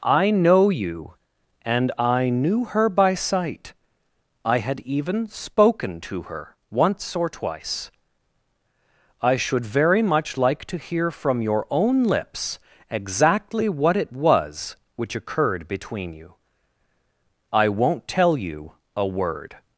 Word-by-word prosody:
I 395 Hz, -, +4 dB
know 190 Hz, 0 st, +6 dB
you, 85 Hz, -, -6 dB, 0.5 s
and 120 Hz, +2 st, 0 dB
I 125 Hz, +1 st, +1 dB
knew 155 Hz, -, +1 dB
her 220 Hz, 0 st, +2 dB
by 190 Hz, -1 st, +4 dB
sight, 180 Hz, -3 st, -3 dB, 0.7 s
I 115 Hz, +2 st, +3 dB
had 135 Hz, +3 st, -4 dB
even 180 Hz, +12 st, -3 dB
spoken 210 Hz, -, +2 dB
to -, -, -8 dB
her -, -, -12 dB, 0.2 s
once 190 Hz, 0 st, 0 dB
or 170 Hz, -1 st, 0 dB
twice. -, -, -6 dB, 1.3 s
I 125 Hz, +2 st, +4 dB
should 125 Hz, -1 st, -1 dB
very 155 Hz, -, +3 dB
much 155 Hz, -10 st, 0 dB
like 130 Hz, +3 st, +1 dB
to 180 Hz, -, -6 dB
hear 170 Hz, +2 st, -3 dB
from 135 Hz, -7 st, -2 dB
your 110 Hz, -1 st, -1 dB
own 250 Hz, +5 st, +2 dB
lips 200 Hz, -, -2 dB, 0.3 s
exactly 200 Hz, -, +1 dB
what 165 Hz, +1 st, +2 dB
it 200 Hz, -, -2 dB
was 85 Hz, -, +1 dB, 0.2 s
which -, -, -6 dB
occurred -, -, -2 dB
between 95 Hz, -3 st, -7 dB
you." 80 Hz, +2 st, -19 dB, 1.2 s
"I 110 Hz, 0 st, +4 dB
won't 120 Hz, +10 st, 0 dB
tell 175 Hz, -4 st, +3 dB
you 80 Hz, -, -9 dB, 0.2 s
a 100 Hz, -, -1 dB
word." 95 Hz, 0 st, -5 dB
145 Hz, 130 wpm, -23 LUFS, -, 1.3 s, know